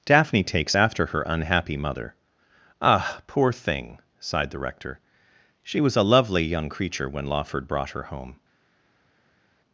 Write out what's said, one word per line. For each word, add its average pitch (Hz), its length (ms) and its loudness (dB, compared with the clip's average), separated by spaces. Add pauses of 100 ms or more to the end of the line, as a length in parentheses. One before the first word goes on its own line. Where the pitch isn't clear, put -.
Daphne 143 400 4
takes 82 320 0
after 98 340 2
her 78 140 -2
unhappy 82 560 0
mother.'' 64 380 -6 (640)
Ah, - 460 2
poor 131 240 2
thing!' 64 460 -6 (220)
sighed 73 320 -4
the 71 80 -8
Rector.' 65 400 -10 (640)
She - 180 -2
was 131 160 2
a 104 60 4
lovely 104 400 4
young 80 260 -2
creature 82 400 -4
when 71 160 -6
Lawford 71 420 -4
brought 69 220 -2
her - 140 -10
home.' 65 360 -14 (1300)